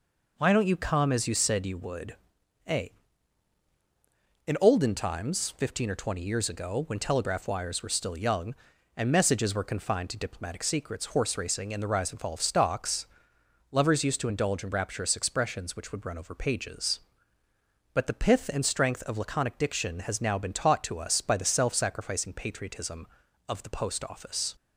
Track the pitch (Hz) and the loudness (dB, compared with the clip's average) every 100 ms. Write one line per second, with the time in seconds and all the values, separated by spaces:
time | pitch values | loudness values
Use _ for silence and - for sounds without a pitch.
0 | _ _ _ _ 160 208 190 180 - 151 | _ _ _ _ 4 4 4 0 2 4
1 | 143 123 117 107 - 104 95 90 92 87 | 4 2 2 2 2 2 0 -6 -6 -8
2 | 82 - _ _ _ _ - 151 - _ | -10 -14 _ _ _ _ -4 -4 -4 _
3 | _ _ _ _ _ _ _ _ _ _ | _ _ _ _ _ _ _ _ _ _
4 | _ _ _ _ - 147 196 262 127 98 | _ _ _ _ -2 8 8 8 4 2
5 | 95 82 113 190 - - 127 - 101 95 | -2 -2 -2 -2 -4 -2 -4 -2 -2 -2
6 | - 90 90 113 107 82 90 110 160 104 | -4 -4 -2 0 -2 -4 -4 -4 -2 -4
7 | - 135 101 92 - 98 90 87 - - | 2 2 2 -2 -2 -4 -4 -6 -4 -4
8 | 98 82 113 98 92 131 - _ _ - | -4 -2 0 0 -2 -10 -18 _ _ -2
9 | 117 170 180 120 107 101 - 101 - 95 | 4 4 6 4 2 0 -2 -4 -2 -4
10 | 90 107 95 - 87 - - 156 - 101 | -4 -6 -8 -6 -10 -4 -2 -2 -4 -10
11 | - 139 107 - 85 - 101 107 104 101 | -2 0 0 -2 -4 -4 -4 -4 0 0
12 | 90 85 98 82 - - 95 95 - - | 0 -4 -8 -2 0 4 4 2 -2 -4
13 | - - _ _ _ _ _ 135 147 151 | -6 -20 _ _ _ _ _ 2 4 4
14 | 139 - 120 104 101 98 98 98 92 - | 2 0 -2 0 0 0 -2 -2 -2 -4
15 | 92 - - 131 117 - 87 - - 107 | -2 -2 0 0 -2 -4 -8 -10 -10 -8
16 | 92 82 - 92 143 117 - - - - | -8 -10 -12 -4 -2 -2 -6 -6 -4 -4
17 | - _ _ _ _ _ _ _ _ - | -6 _ _ _ _ _ _ _ _ -2
18 | - - - 254 - 143 135 - 131 127 | -2 2 6 6 4 0 0 2 2 0
19 | - 107 104 - 127 - 147 - 95 85 | -4 -4 -2 -2 -2 0 -2 0 -4 -4
20 | 92 107 113 98 98 - 156 147 - 85 | -4 -2 0 0 -2 2 4 4 0 -8
21 | 80 - - 104 90 - 123 - 104 - | -2 -2 2 2 2 2 2 2 -2 -4
22 | - 95 - - 113 - 98 - - 85 | -4 -4 -4 -6 -8 -8 -10 -8 -8 -8
23 | - _ _ _ - 113 - - 104 - | -14 _ _ _ -8 -8 -6 -4 -4 -4
24 | - - - - - - _ | -8 -12 -8 -4 -4 -8 _